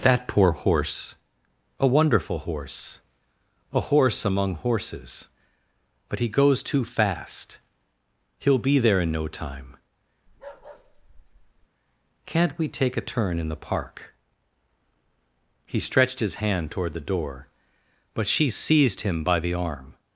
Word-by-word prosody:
"That 125 -1 +4
poor 95 -4 +4
horse" 75 -1 +1 0.6
"A - - +3
wonderful 135 - +3
horse, 75 -3 -6 0.7
a - - +1
horse 130 -6 +3
among 100 -2 0
horses, 115 +5 -4 0.8
but - - -4
he 120 - +1
goes 140 +4 +4
too 140 -4 0
fast. 105 -6 -3 0.8
He'll 140 -1 +4
be 135 +3 +3
there 110 -6 +4
in 85 -2 0
no 80 0 -3
time. 65 -4 -9 2.5
Can't 170 -1 0
we 160 -2 -1
take 130 -2 -1
a - - -1
turn 95 -8 -2
in 80 -1 -4
the 80 - -5
Park?" - - -7 1.5
He - - -3
stretched 130 0 +3
his 105 -4 -1
hand 95 -7 -2
toward 85 -4 -4
the 85 - -7
door, 70 -6 -5 0.6
but - - -2
she 150 -4 +4
seized 140 -2 +4
him 90 -6 -2
by 90 +1 +2
the 85 +1 -2
arm. 80 -7 -5
100 Hz, 130 wpm, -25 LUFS, 85-130 Hz, 2.5 s, That